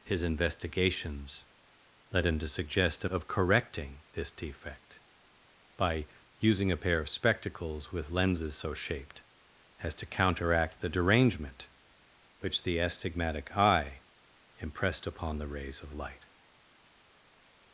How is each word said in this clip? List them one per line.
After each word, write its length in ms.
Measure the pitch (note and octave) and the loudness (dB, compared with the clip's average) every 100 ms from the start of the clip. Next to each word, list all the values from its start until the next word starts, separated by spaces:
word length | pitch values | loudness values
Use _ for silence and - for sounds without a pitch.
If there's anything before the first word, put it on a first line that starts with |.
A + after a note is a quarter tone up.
His 200 | - F#2+ | -2 0
investigations 1200 | E2+ D#2+ E2+ - E2+ - F#2 - E2+ C#2+ C#2 - - - _ _ _ _ _ | 0 2 0 0 -6 2 2 2 -6 -8 -8 -12 -14 -20 _ _ _ _ _
led 140 | F#2 | 0
him 140 | F2 D#2 | 2 0
to 80 | D#2 | -2
suggest 580 | - D2+ G2 F2+ - | -6 -2 2 2 0
a 40 | F#2 | -2
of 220 | F#2 - | -4 -2
correcting 720 | - F2+ A2 - - C#2+ C#2 - | 0 4 4 2 -8 -8 -12 -12
this 180 | - D2 | -8 -8
defect 720 | - D#2+ C#2 D#2 C#2+ _ - _ - _ _ _ _ _ - | -8 -10 -10 -14 -16 _ -20 _ -20 _ _ _ _ _ -2
by 300 | F2+ D#2+ D2 - - _ | 0 0 -4 -16 -20 _
using 320 | A2 F#2+ G2 | 2 4 2
a 60 | E2 | 2
pair 240 | F2+ E2 | 2 2
of 80 | D2+ | 0
spectacles 840 | - A#2 G#2+ - - E2 D2+ - | 2 2 2 -4 -6 -6 -6 -6
with 180 | F2+ D2 | -6 -2
lenses 440 | F2 F#2+ E2+ D#2+ | 2 2 2 -2
so 200 | D#2 D#2 | -4 -6
shaped 480 | C#2+ - D2 C#2 - - _ - - - - | -6 -6 -6 -8 -20 -20 _ -20 -20 -20 -8
as 120 | E2+ - | -6 -6
to 100 | - | -8
counteract 760 | - F#2 F2 E2+ E2 D#2+ - | 2 2 2 2 2 2 -2
the 80 | F2+ | -2
derangement 800 | F2+ F2 A2+ B2+ D#2+ C#2+ - - - _ _ _ - _ _ | 2 4 6 6 2 -8 -12 -20 -20 _ _ _ -20 _ _
which 220 | F#2+ - | -4 -2
the 160 | - E2+ | 0 0
astigmatic 760 | E2+ - F#2 E2+ E2 D2+ - G2+ | 0 -2 -4 -2 -2 -4 -6 4
eye 440 | G#2 F2 C#2 C2+ - _ _ _ _ - | 6 6 2 -12 -20 _ _ _ _ -10
impressed 480 | D#2+ - F#2+ - - | -10 -2 -2 -2 -6
upon 320 | - E2 D2+ | -6 -6 -4
the 100 | D2 | -6
rays 340 | C#2+ C#2 - | -8 -8 -10
of 120 | D2+ | -12
light. 320 | C#2+ C#2 - - - _ _ _ _ _ _ _ _ _ _ - _ - | -10 -10 -12 -20 -20 _ _ _ _ _ _ _ _ _ _ -20 _ -20